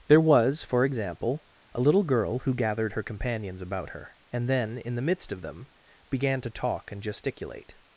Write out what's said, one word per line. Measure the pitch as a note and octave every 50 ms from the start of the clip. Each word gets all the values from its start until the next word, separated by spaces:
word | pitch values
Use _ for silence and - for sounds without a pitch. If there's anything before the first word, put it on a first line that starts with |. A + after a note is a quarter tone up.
| _
There | - D3 D#3+
was, | D#3+ D#3+ D3+ B2 A2+ C3 C#3+ - -
for | - - B2 C3
example, | C#3+ C#3 A#2 G#2 F#2 F2 - - A2+ C#3 D#3+ _ _ _ _ _ _ -
a | A#2
little | B2+ C#3+ E3 G3+ G3
girl | D3 C3 A#2 G2 E2+ G#2+ B2+
who | - C#3 B2+
gathered | A#2+ A#2+ A2 G#2+ A2+ A2 G#2+
her | G2 A2+ G#2
companions | - A2 G2+ - B2+ A#2 G#2+ G#2+ F#2+ F2+ F#2
about | F#2 F2+ G2 F#2+ D#2+ C#2+
her | - D2+ - - - _ _ _
and | - B2 A#2+
then, | B2 C3+ C3 A2+ A2 A#2
in | C3 - A#2 A#2+
the | A#2+
midst | B2+ D#3 F3+ - - -
of | G#2 F#2
them, | F2 D#2 C#2+ E2+ B2+ - _ _ _ - - _ _ _
began | - B2 C3+ C3+ C3+ C3
to | - A#2+
talk | - - - B2 F#2+ E2+ - -
and | G2+ G2+
gesticulate. | G2+ G#2 G#2 - - C3+ - - F2+ C#2 - - - - - - _ _ _